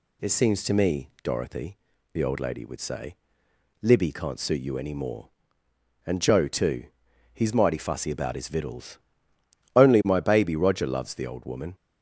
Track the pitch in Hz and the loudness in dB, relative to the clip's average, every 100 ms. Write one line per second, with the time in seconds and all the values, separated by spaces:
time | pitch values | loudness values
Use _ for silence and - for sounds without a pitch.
0 | _ _ 104 - 117 98 - 104 98 73 | _ _ -6 0 2 2 0 2 2 0
1 | 65 _ - 60 64 - 76 - _ _ | -6 _ -6 -4 -6 -8 -10 -14 _ _
2 | _ 85 67 67 64 60 57 62 - 60 | _ -4 -4 -2 -6 -8 -12 -12 -10 -8
3 | 62 - _ _ _ _ _ _ 110 120 | -10 -14 _ _ _ _ _ _ 4 4
4 | 85 - 78 62 - 76 65 65 73 71 | 4 -2 -6 -6 -4 -4 -4 -6 -6 -6
5 | 64 55 - _ _ _ _ _ _ _ | -6 -8 -14 _ _ _ _ _ _ _
6 | - 92 - 104 71 - 87 62 - _ | -6 -2 4 4 2 -2 -2 -2 -10 _
7 | _ _ _ - 113 117 92 80 - 71 | _ _ _ -4 -2 2 2 0 -6 -6
8 | 78 71 65 69 - 78 73 62 - - | -6 -4 -6 -6 -6 -6 -6 -12 -16 -20
9 | _ _ _ _ _ _ _ 123 135 113 | _ _ _ _ _ _ _ 6 8 8
10 | 98 92 92 107 87 78 92 92 71 65 | 6 2 4 2 2 2 2 2 -2 -4
11 | 64 - 62 62 62 64 80 90 _ _ | -6 -8 -8 -8 -10 -10 -10 -12 _ _